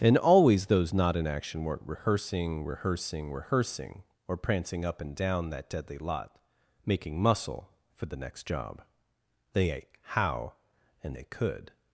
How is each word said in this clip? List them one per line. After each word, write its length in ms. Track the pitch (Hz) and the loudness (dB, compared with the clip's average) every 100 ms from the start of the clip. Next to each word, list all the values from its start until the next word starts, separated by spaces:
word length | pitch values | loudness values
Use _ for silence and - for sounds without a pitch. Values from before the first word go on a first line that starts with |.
And 140 | 117 127 | 8 6
always, 480 | 165 190 151 98 | 8 8 10 6
those 300 | 95 95 82 | 6 4 4
not 200 | 95 87 | 2 2
in 120 | 85 78 | 2 -2
action 360 | 73 - 80 | -4 -6 -6
weren't 200 | 78 73 | -4 -6
rehearsing, 800 | - 78 - 104 - 92 85 78 | -8 -4 0 0 0 -2 -2 -4
rehearsing, 680 | 76 69 95 87 - 80 76 | -6 -4 -4 -4 -4 -8 -6
rehearsing, 680 | 69 - 131 117 - 69 - - _ - | -8 -2 0 0 -6 -12 -14 -20 _ -8
or 80 | |
prancing 480 | 90 - 98 87 87 | -6 -2 -2 -2 -4
up 160 | 87 - | -4 -4
and 160 | 76 | -10
down 360 | 71 95 92 82 | -4 -2 -2 -4
that 180 | 69 - | -8 -6
deadly 300 | 82 73 71 | -8 -8 -10
lot, 400 | 78 76 50 _ _ _ _ _ - | -6 -6 -8 _ _ _ _ _ -2
making 340 | 95 - 78 | -2 -2 0
muscle 480 | 110 104 - 60 - _ _ | 2 2 -2 -10 -12 _ _
for 140 | _ 80 | _ -10
the 100 | 71 | -8
next 300 | 64 - - | -10 -12 -6
job. 340 | 78 52 50 - _ _ _ _ _ _ | -6 -6 -12 -20 _ _ _ _ _ _
They 160 | 101 90 | 0 0
ate 200 | 69 _ _ | -2 _ _
how 520 | - - 95 60 58 _ _ _ _ _ | -6 -2 0 -2 -10 _ _ _ _ _
and 120 | 78 | -10
they 120 | 64 65 | -10 -14
could. 480 | - 110 50 90 _ _ | -4 -4 -4 -14 _ _